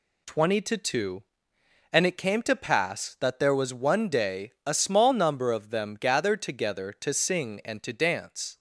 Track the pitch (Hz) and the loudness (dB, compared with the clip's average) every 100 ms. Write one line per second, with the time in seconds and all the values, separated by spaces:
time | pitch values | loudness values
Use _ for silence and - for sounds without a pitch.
0 | _ _ - - 165 208 196 226 - 123 | _ _ -6 2 4 2 0 -4 -2 -2
1 | 98 92 _ _ _ _ _ _ _ 160 | -2 -6 _ _ _ _ _ _ _ 4
2 | 180 175 190 214 233 262 - 120 95 101 | 4 0 -2 0 0 -2 2 2 2 -6
3 | - - 127 - 143 139 131 123 135 196 | -10 -2 -2 2 2 2 -2 -2 0 0
4 | 220 135 101 95 101 _ - 151 - 196 | 0 0 0 -4 -10 _ -4 -2 2 4
5 | 247 247 165 139 123 113 107 110 104 104 | 4 4 2 2 0 0 -2 -4 -4 -2
6 | 127 139 190 214 - 123 110 95 95 - | 0 2 2 -2 -4 -4 -4 -2 -8 -6
7 | - 139 - 180 120 101 - 110 - 113 | -4 -2 0 -2 -4 -10 -12 -10 -10 -2
8 | 165 135 90 - - - | 0 0 -6 -12 -12 -10